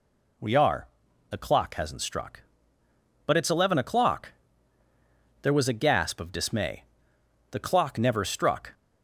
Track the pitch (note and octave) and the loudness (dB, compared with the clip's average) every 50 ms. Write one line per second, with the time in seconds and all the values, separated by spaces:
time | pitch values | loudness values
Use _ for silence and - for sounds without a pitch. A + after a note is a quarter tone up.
0 | _ _ _ _ _ _ _ _ B2 A2 A#2 C#3+ D3 G#2 C#2+ - - _ _ _ | _ _ _ _ _ _ _ _ -4 2 4 4 4 4 2 -2 -8 _ _ _
1 | _ _ _ _ _ _ - - - - D#3 B2+ F#2 - - - D#2+ D2+ - A#1+ | _ _ _ _ _ _ -10 -10 0 2 2 2 2 0 -6 -8 -8 -8 -6 -10
2 | - - - D2 - - - - _ _ _ _ _ _ _ _ _ _ _ _ | -10 -6 -6 -8 -8 -10 -18 -20 _ _ _ _ _ _ _ _ _ _ _ _
3 | _ _ _ _ _ - D3+ E3 - - E3+ E3 F#3 G3 F#3 E3+ - - - A#3 | _ _ _ _ _ 2 2 2 2 2 2 2 2 2 2 0 0 0 0 2
4 | B3 - E2 - - - _ _ _ _ _ _ _ _ _ _ _ _ _ _ | 2 2 0 -2 -8 -20 _ _ _ _ _ _ _ _ _ _ _ _ _ _
5 | _ _ _ _ _ _ _ _ - C#3 C#3+ D3 B2+ C3 A#2+ G#2+ C#3 D3 B2+ F#2+ | _ _ _ _ _ _ _ _ -2 0 2 2 2 0 -2 0 2 2 2 2
6 | E2 - - - F2 E2 - E2+ - - - A2 F#2+ C#2 G1+ - _ _ _ _ | 0 -2 -6 -10 -10 -8 -6 -6 -4 -2 -2 -2 -2 -4 -6 -10 _ _ _ _
7 | _ _ _ _ _ _ _ _ _ _ - G#2+ - - - F3+ E3 C3+ - - | _ _ _ _ _ _ _ _ _ _ -10 -8 -4 2 2 2 2 2 -2 0
8 | A2+ B2+ A2+ G#2+ F#2+ - - - F3 C#3 - - - - - _ _ _ _ _ | 2 2 2 0 -2 -4 -4 0 0 0 0 0 -10 -20 -20 _ _ _ _ _